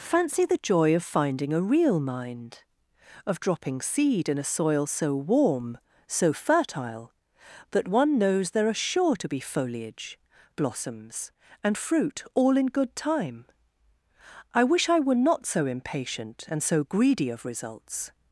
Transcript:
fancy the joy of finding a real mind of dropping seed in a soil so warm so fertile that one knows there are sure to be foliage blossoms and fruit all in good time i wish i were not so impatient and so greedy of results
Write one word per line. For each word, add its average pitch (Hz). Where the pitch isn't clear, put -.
fancy 349
the 349
joy 160
of 170
finding 143
a 165
real 240
mind 123
of 185
dropping 151
seed 277
in 143
a 139
soil 151
so 147
warm 139
so 165
fertile 120
that 196
one 269
knows 196
there 214
are 220
sure 339
to -
be 139
foliage 120
blossoms 113
and 208
fruit -
all 262
in 269
good 269
time 156
i 240
wish 330
i 339
were 269
not 254
so 156
impatient 123
and 156
so 151
greedy 214
of 117
results -